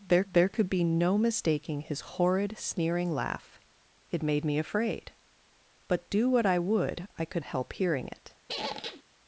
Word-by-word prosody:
There 180 +1 +6
there 175 +1 +6
could 205 -1 0
be 185 -2 +2
no 170 +3 +3
mistaking 160 -10 +1
his 150 -1 -7
horrid, 190 +4 +2
sneering 175 -2 -1
laugh; 140 - -4 0.5
it - - -3
made 150 -1 +1
me 150 -2 0
afraid, 210 +9 -1 0.8
but 175 -1 -1
do 225 +5 +3
what 240 -4 +4
I 180 -1 +4
would 180 0 0
I 165 - 0
could 165 -2 -5
help 130 -4 -5
hearing 165 -9 0
it. - - -15
175 Hz, 155 wpm, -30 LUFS, 160-200 Hz, 0.8 s, There